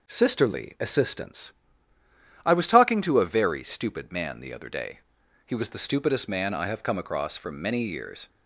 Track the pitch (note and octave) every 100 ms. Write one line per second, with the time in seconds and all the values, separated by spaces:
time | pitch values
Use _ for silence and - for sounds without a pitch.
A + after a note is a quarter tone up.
0 | _ - C4 - B2 C#2 - - A2+ -
1 | - - - - - _ _ _ _ _
2 | _ _ _ - - F3 F3 A#3 A#3+ A3
3 | F3+ C3 F2 A2 G2 C#2+ B1+ - A2+ -
4 | D2 F2 D#2+ A#1+ B1+ A#1+ C2 C#2 G#1 -
5 | _ _ _ _ _ A#2+ A2 - - C#3
6 | C#3+ C3 - F#2+ G2 E2+ F2+ A2 - G2
7 | - D2+ D2 - F2 C#2+ F#2 A#2+ A2+ D2
8 | G1+ G1+ - _